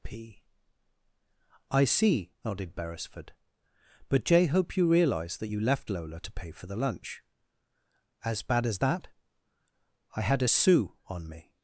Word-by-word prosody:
P." 115 -2 -14 1.2
"I 135 0 +4
see," 135 - +3
nodded 95 -5 -6
Beresford, 85 0 -9 0.8
"but 135 -4 +2
J 175 +5 +6
hope 180 +4 0
you 175 -2 +4
realise 140 - +2
that 110 - -7
you 105 -1 -5
left 130 +2 0
Lola 85 -4 -6
to 100 - -11
pay 90 -5 -11
for 90 - -15
the 100 +2 -8
lunch." 125 -5 -5 1.0
"As 110 -2 -3
bad 120 0 0
as 105 -5 -2
that?" - - -1 1.1
"I 110 - -3
had 135 +1 +1
a 125 - +2
sou 175 +8 +5
on 85 -4 -9
me." 80 -1 -17
110 Hz, 150 wpm, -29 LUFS, 90-135 Hz, 1.2 s, J